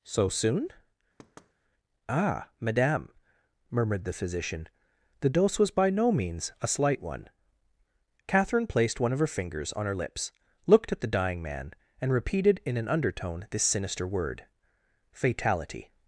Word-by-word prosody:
"So - - +1
soon?" - - +1 1.4
"Ah! - - -1
madame," 125 +6 +1 0.6
murmured 110 -6 0
the 90 - -4
physician, 90 -4 -5 0.5
"the 140 - +3
dose 185 +8 +3
was 210 -3 +4
by 190 0 +4
no 225 +5 +3
means 85 - -2
a - - -2
slight 140 -2 +2
one." - - -10 1.0
Catherine 195 +4 +3
placed 115 +2 +1
one 120 0 +2
of 130 - -1
her 160 - +3
fingers 85 - -5
on 105 0 -4
her 100 -1 -2
lips, 85 - -5 0.4
looked 220 +1 +7
at 200 - -2
the 120 - -3
dying 95 -4 -1
man, 70 -3 -8 0.3
and 130 +1 0
repeated 195 - +3
in 125 -5 -2
an 110 -1 -4
undertone 95 - -2
this 105 - 0
sinister 95 -3 +1
word, 90 -1 -4 0.7
"Fatality!" - - -1
115 Hz, 145 wpm, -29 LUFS, -, 1.4 s, looked